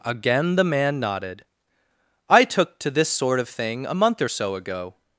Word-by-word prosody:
Again 125 Hz, +8 st, 0 dB
the 190 Hz, -, +4 dB
man 140 Hz, -4 st, 0 dB
nodded. 95 Hz, -5 st, -6 dB, 0.8 s
"I 245 Hz, -, +9 dB
took 190 Hz, -9 st, -1 dB
to 150 Hz, -, -3 dB
this 155 Hz, +2 st, +1 dB
sort 130 Hz, -5 st, +1 dB
of 125 Hz, -, -3 dB
thing 120 Hz, +2 st, -6 dB
a -, -, -5 dB
month 220 Hz, +4 st, +2 dB
or -, -, -1 dB
so 100 Hz, -2 st, -4 dB
ago." 95 Hz, -1 st, -9 dB
130 Hz, 185 wpm, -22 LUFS, 105-165 Hz, 0.8 s, I